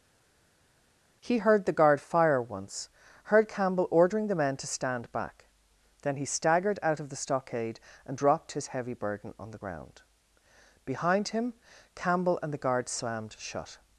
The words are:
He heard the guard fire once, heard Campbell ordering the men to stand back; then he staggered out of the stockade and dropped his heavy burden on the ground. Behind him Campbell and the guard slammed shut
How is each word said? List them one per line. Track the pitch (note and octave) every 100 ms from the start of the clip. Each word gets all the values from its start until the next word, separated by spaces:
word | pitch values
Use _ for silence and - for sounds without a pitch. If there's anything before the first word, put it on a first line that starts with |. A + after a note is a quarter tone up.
| _ _ _ _ _ _ _ _ _ _ _ _
He | - A#3+
heard | G#3 G#3+ F#3+
the | E3
guard | D3+ C#3+
fire | - E3+ E3 C3+
once, | A#2 G2 G2 - - _ - -
heard | - G#3+ G#3+
Campbell | - F#3+ F#3 F3+
ordering | E3 F3+ G#3+ G#3+
the | F3+
men | C#3 C3+
to | D3+
stand | - C3+ B2 A#2
back; | A#2 F#2+ _ _ _ _ _ _ _
then | C#3+ C#3+
he |
staggered | C#3 - D#3+ E3+ G3 G3+
out | D#3+ D3+
of | C#3+
the | C#3
stockade | - C3+ - A#2+ A2+ A2 - - -
and |
dropped | C3+ C#3+ D#3+ -
his | D3+ -
heavy | C3+ B2
burden | A#2 G#2 G#2 A2 -
on | G#2+
the | G#2+
ground. | G2+ E2 B1+ - _ _ _ _ _ _ _ _
Behind | - B2+ E3 G3 G#3
him | A3 B3 - _ - _
Campbell | - F#3 F3+ F3+ F3
and | D3+
the | C#3+
guard | C3 B2+ B2
slammed | - A#2+ A2+ A2
shut | - - F#2+ D#2+ - _